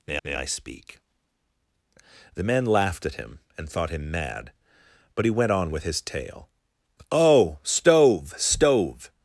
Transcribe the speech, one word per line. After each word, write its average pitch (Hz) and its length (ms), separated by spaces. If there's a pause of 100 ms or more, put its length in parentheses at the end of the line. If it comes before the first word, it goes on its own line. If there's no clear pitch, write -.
may 73 160
may 69 100
I 65 120
speak?" - 540 (1300)
The 90 100
men 127 220
laughed 98 400
at - 100
him 57 240 (180)
and 78 120
thought 82 200
him 76 220
mad, 69 400 (640)
but 107 100
he 113 60
went 113 200
on 90 200
with 76 120
his 82 200
tale." - 480 (640)
Oh! 139 500
stove, 131 760
stove 110 760 (120)